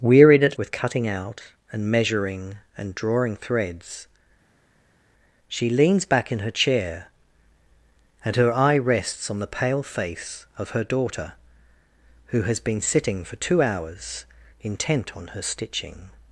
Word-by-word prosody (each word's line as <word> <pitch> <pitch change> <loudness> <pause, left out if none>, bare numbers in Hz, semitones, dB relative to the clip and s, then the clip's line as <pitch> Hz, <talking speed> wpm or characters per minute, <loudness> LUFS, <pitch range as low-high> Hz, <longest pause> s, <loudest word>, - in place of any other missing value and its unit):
Wearied 140 +4 +10
at 140 - +3
with - - -6
cutting 125 -2 -2
out, 95 -3 -7 0.3
and 105 -1 -4
measuring, 100 -4 -1 0.2
and 100 -1 -9
drawing 115 +1 -1
threads, 95 -8 -5 1.4
she 120 - -2
leans 165 +10 +4
back 135 -9 +1
in 120 - -2
her 110 +3 -5
chair, 110 - 0 1.1
and - - -3
her 120 -1 +5
eye 140 +4 +4
rests 125 -7 -1
on 105 -2 -5
the 100 - -8
pale 135 +2 0
face 85 -9 -8
of - - -8
her 115 - -3
daughter, 130 +1 -3 0.9
who 115 - -1
has 115 -1 -2
been 110 -3 -3
sitting 100 - 0
for - - -12
two 180 -2 +2
hours 90 - -4 0.4
intent 110 - -3
on - - -14
her - - -11
stitching. 90 +5 -7
115 Hz, 140 wpm, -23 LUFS, 100-130 Hz, 1.4 s, Wearied